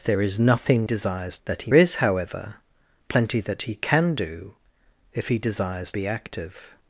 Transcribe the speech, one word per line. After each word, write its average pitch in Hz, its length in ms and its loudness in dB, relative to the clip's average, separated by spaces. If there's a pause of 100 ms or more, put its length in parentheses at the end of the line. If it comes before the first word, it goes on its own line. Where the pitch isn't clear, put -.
There 101 180 2
is 101 180 0
nothing 117 500 4
desires 92 640 -4
that - 160 -6
he 117 120 -2
is, 170 220 6
however, 95 600 -2 (520)
plenty 117 320 0
that 98 220 -6
he 110 140 -8
can 165 380 0
do 87 400 -6 (600)
if - 140 -6
he 120 100 2
desires 92 540 -4
be 98 140 -6
active. - 680 -8 (180)